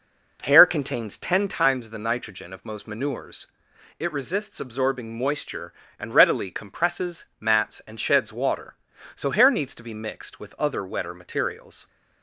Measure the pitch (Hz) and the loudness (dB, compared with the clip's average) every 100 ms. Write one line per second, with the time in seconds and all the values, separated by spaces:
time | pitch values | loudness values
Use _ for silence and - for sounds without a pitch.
0 | _ _ _ _ - 147 175 160 135 127 | _ _ _ _ 6 8 10 6 -2 -4
1 | 110 - - 185 202 - 135 131 113 107 | -4 -6 0 2 2 2 2 2 -6 -6
2 | 110 123 120 - 90 92 113 107 - 107 | -2 -2 -4 -12 -12 -10 -8 -8 -6 -4
3 | 143 110 78 - - _ _ _ - _ | -2 -2 -8 -14 -16 _ _ _ -20 _
4 | 165 143 127 190 208 - 131 123 131 127 | -4 -4 -2 -4 -4 -8 -6 2 2 2
5 | 113 113 135 147 - 85 87 - - _ | -6 -2 0 -2 -6 -10 -10 -16 -20 _
6 | 107 123 175 131 98 - 101 - - - | 2 6 6 4 -2 -6 -10 -2 -2 0
7 | 180 165 - _ 110 107 107 - - 110 | -6 -6 -16 _ 2 2 2 -8 -12 -8
8 | - 143 113 113 135 101 - _ _ _ | 2 2 2 -2 0 0 -6 _ _ _
9 | - - 139 156 262 226 139 - 117 107 | -20 -4 -2 4 4 4 -4 -8 -8 -6
10 | 110 90 - - 104 - 147 123 95 101 | -6 -8 -16 -12 -14 -2 0 0 -2 -2
11 | 87 87 - 143 107 - - - - _ | -4 -8 -6 -2 -2 -4 -14 -16 -18 _
12 | _ _ | _ _